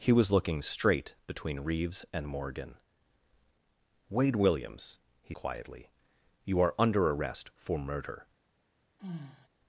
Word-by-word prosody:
He 125 - +5
was 120 -4 +6
looking 85 -6 +2
straight - - +2
between 75 -3 -6
Reeves 80 +4 -3
and 85 -5 -4
Morgan. 70 -2 -7 1.3
"Wade 130 +4 +3
Williams," 100 -2 +1 0.2
he - - -12
quietly, - - -9 0.6
"you 95 -2 0
are 90 - +4
under 110 -4 +5
arrest 70 -3 -4
for - - -4
murder." 70 0 -7
85 Hz, 110 wpm, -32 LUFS, 70-100 Hz, 1.3 s, was